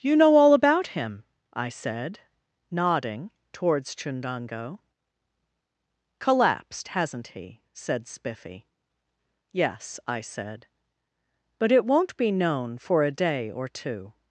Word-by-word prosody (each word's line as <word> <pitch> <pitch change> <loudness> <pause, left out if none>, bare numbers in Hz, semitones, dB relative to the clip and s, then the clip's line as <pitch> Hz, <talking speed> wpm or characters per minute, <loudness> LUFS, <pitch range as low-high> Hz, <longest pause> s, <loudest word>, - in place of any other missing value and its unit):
"You 290 +3 +3
know 310 -1 +9
all 290 -1 +10
about 300 +5 +3
him?" 105 -2 -6 0.3
I 120 +1 -4
said, 120 - -8 0.5
nodding 165 - -1 0.2
towards 155 -7 -1
Chundango. 125 - -8 1.4
"Collapsed, 260 -3 +1
hasn't 135 -8 -4
he?" 95 +4 -16
said 120 -1 -6
Spiffy. 95 -5 -12 0.9
"Yes," - - -3
I 120 -1 -4
said, 110 +1 -11 0.9
"but 225 +1 +2
it 255 -1 +6
won't 310 +9 +2
be 235 -5 +1
known 145 -11 -1
for 160 +2 +2
a 145 - +1
day 140 -8 -2
or 130 +4 -7
two. 110 -6 -10
135 Hz, 115 wpm, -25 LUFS, -, 1.4 s, all